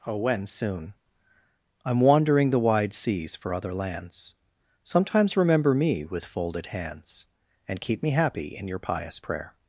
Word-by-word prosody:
Oh 110 -2 -5
when 105 -2 -1
soon 100 -4 +1 0.9
I'm 125 -1 +1
wandering 145 +1 +6
the 130 -1 +3
wide 110 -3 +2
seas 95 -9 +1
for 90 - -7
other 90 0 -5
lands, 90 -2 -7 0.5
Sometimes 195 +3 +2
remember 160 -6 +4
me 140 - 0
with 85 +2 -7
folded 85 -1 -6
hands, - - -7 0.4
And 95 - -6
keep 115 +2 -3
me 155 - 0
happy 160 +2 -1
in 100 - -9
your 95 0 -6
pious - - -4
prayer. - - -8
115 Hz, 155 wpm, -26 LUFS, 95-145 Hz, 0.9 s, wandering